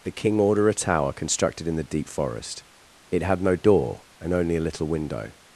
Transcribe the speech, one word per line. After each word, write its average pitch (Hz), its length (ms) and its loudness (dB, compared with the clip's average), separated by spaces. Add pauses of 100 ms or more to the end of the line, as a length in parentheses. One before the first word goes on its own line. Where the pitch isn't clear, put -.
The 92 80 -8
king 107 280 0
order 104 280 4
a 107 60 4
tower 78 400 0
constructed - 540 -2
in 82 80 -2
the 80 80 -2
deep 76 260 -4
forest. 58 540 -6 (480)
It 90 100 0
had 92 200 0
no 92 140 4
door, 80 480 2 (160)
and 85 140 -4
only 85 220 0
a 82 60 0
little 80 260 -4
window. 76 440 -4 (240)